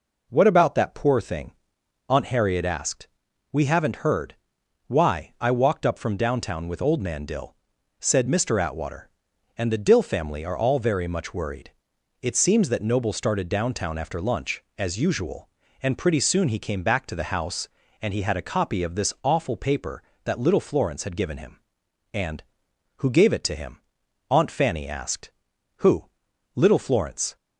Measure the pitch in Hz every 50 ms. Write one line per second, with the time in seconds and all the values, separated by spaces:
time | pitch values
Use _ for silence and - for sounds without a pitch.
0 | _ _ _ _ _ _ 117 139 196 214 175 175 170 143 - - 101 - _ -
1 | - 147 135 120 - - 87 78 65 62 _ _ _ _ _ _ _ _ _ _
2 | _ - 131 139 - - 127 123 110 98 90 87 85 90 85 73 73 - - _
3 | - _ _ _ _ _ _ _ _ _ - 143 151 131 160 175 156 131 107 -
4 | - 156 120 82 71 69 - _ _ _ _ _ _ _ _ _ _ _ 117 147
5 | 170 147 92 78 - - _ _ 117 120 127 120 127 143 156 - - 127 - -
6 | - 117 101 95 113 117 127 120 - - 87 80 85 85 87 - 90 147 165 143
7 | 98 90 78 73 73 71 76 71 64 - _ _ _ _ _ _ _ _ _ _
8 | - - - 135 117 107 151 185 - - 117 101 87 73 67 78 73 69 67 67
9 | - _ _ _ _ _ _ _ _ _ _ - 117 117 110 107 101 190 220 247
10 | 202 - - 90 78 76 73 73 78 87 90 65 117 123 143 139 104 120 104 92
11 | 87 87 87 82 - - - 95 80 73 71 67 - - _ _ _ _ _ _
12 | _ _ _ _ - 127 - - - 175 208 233 196 127 113 90 101 110 117 131
13 | 120 110 95 - - 117 107 98 92 87 101 101 113 127 120 - 95 82 80 78
14 | 78 - - 87 85 117 120 80 67 - - - _ _ _ - 101 90 82 104
15 | 143 190 151 - 92 69 65 64 - _ _ _ _ _ _ _ - 135 127 -
16 | - 180 165 139 - - - 190 196 135 110 104 - - 104 95 85 104 120 131
17 | _ - - 85 78 - 98 90 80 80 - - - _ _ _ _ _ _ _
18 | - 104 95 104 92 107 95 87 - - - 185 175 - - 92 87 85 85 101
19 | 98 - - _ - 135 156 165 - - 117 - - 135 143 135 - - 65 -
20 | _ _ _ _ _ 113 104 113 120 156 202 160 - - - 147 113 85 73 73
21 | - 101 87 87 95 80 76 69 67 65 - _ _ _ _ _ _ _ _ _
22 | _ _ - 104 92 80 78 76 - _ _ _ _ _ _ _ _ _ _ _
23 | - 131 120 151 202 220 123 85 - - 82 73 73 64 65 _ _ _ _ _
24 | _ _ _ _ _ _ 131 156 160 - - - 143 120 87 78 71 71 73 69
25 | 64 - - - - - _ _ _ _ _ _ _ _ _ _ - 190 120 80
26 | - _ _ _ _ _ _ _ _ _ _ 123 147 208 202 147 - - 131 110
27 | 82 67 60 - - - - _ _ _ _